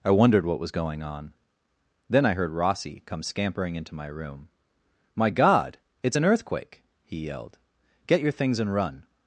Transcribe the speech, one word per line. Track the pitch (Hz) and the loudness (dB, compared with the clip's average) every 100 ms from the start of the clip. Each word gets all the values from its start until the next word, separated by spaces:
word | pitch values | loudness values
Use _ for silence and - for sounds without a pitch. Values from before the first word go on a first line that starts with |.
I | 101 | 4
wondered | 98 120 107 | 6 8 6
what | 85 82 | 2 -2
was | 82 | -4
going | 87 80 78 | -4 -4 -6
on. | 76 73 76 _ _ _ _ _ _ _ _ | -8 -10 -14 _ _ _ _ _ _ _ _
Then | 123 | 2
I | 131 | 2
heard | 90 85 | 0 -2
Rossi | 80 90 98 76 69 | 0 0 0 -8 -14
come | - 85 | -12 -10
scampering | - - 101 90 90 | -8 -4 -4 -4 -4
into | 82 82 | -6 -8
my | 78 73 | -10 -10
room. | 76 76 69 76 _ _ _ _ _ _ | -10 -10 -12 -18 _ _ _ _ _ _
'My | - 110 | 0 0
God, | 98 160 160 67 - _ _ | 4 4 4 0 -12 _ _
it's | 127 143 | -2 2
an | |
earthquake!' | 170 226 - 67 - - _ _ | 2 2 0 -8 -8 -20 _ _
he | _ 82 78 | _ -8 -6
yelled. | 69 57 _ _ _ _ _ - | -8 -12 _ _ _ _ _ 0
'Get | 160 | 2
your | 147 | 2
things | - 135 113 | 0 0 0
and | 104 | 0
run! | 101 87 67 - _ | 0 -2 -6 -20 _